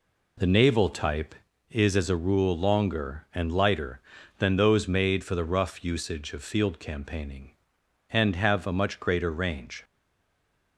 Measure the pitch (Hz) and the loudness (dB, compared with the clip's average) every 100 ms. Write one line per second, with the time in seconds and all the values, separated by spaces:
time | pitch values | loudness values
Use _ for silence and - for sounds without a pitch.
0 | _ _ _ - 90 98 135 113 92 - | _ _ _ -2 2 6 6 4 0 0
1 | 80 76 78 - _ _ _ 117 104 98 | -4 -2 -6 -14 _ _ _ 0 2 2
2 | 90 87 87 98 95 85 98 104 101 80 | 0 0 2 2 2 2 2 2 0 -2
3 | 69 76 _ 90 85 87 101 87 69 65 | -8 -10 _ -4 -2 2 2 0 -6 -12
4 | _ - - _ 98 95 107 107 92 92 | _ -20 -20 _ 0 4 4 4 2 0
5 | 95 95 - 90 82 92 90 - 87 85 | 2 0 -2 -4 0 0 -2 -4 -6 -6
6 | - 80 73 73 - 107 101 87 - 71 | -6 -8 -8 -12 -6 -2 -2 -4 -10 -10
7 | 69 80 71 67 67 _ _ _ _ _ | -8 -10 -10 -12 -18 _ _ _ _ _
8 | _ 113 107 87 104 101 90 92 101 - | _ 0 0 2 0 0 -2 -2 -2 -2
9 | - 90 85 80 90 71 60 - _ _ | -2 0 -2 -2 -4 -6 -12 -18 _ _
10 | _ _ _ _ _ _ _ | _ _ _ _ _ _ _